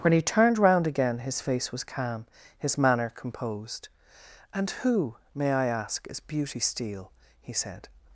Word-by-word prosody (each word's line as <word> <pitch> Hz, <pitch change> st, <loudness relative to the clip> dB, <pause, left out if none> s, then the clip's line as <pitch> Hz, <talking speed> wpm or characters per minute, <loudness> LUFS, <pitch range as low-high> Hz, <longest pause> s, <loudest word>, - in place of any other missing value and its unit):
When 170 Hz, -1 st, +6 dB
he 165 Hz, -, +6 dB
turned 225 Hz, +7 st, +5 dB
round 185 Hz, -5 st, +6 dB
again 130 Hz, -5 st, 0 dB
his 130 Hz, +1 st, -3 dB
face 130 Hz, -2 st, -1 dB
was 125 Hz, +1 st, -5 dB
calm, 120 Hz, -4 st, -5 dB, 0.3 s
his 145 Hz, -1 st, -1 dB
manner 125 Hz, -4 st, +4 dB
composed. 115 Hz, -3 st, -8 dB, 0.6 s
"And 195 Hz, 0 st, -1 dB
who, 200 Hz, -, 0 dB, 0.2 s
may 140 Hz, -1 st, +1 dB
I 130 Hz, -1 st, +2 dB
ask, 115 Hz, -3 st, -3 dB
is 135 Hz, -, -7 dB
Beauty 145 Hz, -4 st, -5 dB
Steele?" 105 Hz, -5 st, -2 dB, 0.3 s
he -, -, -13 dB
said. -, -, -3 dB
130 Hz, 160 wpm, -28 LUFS, 120-160 Hz, 0.6 s, When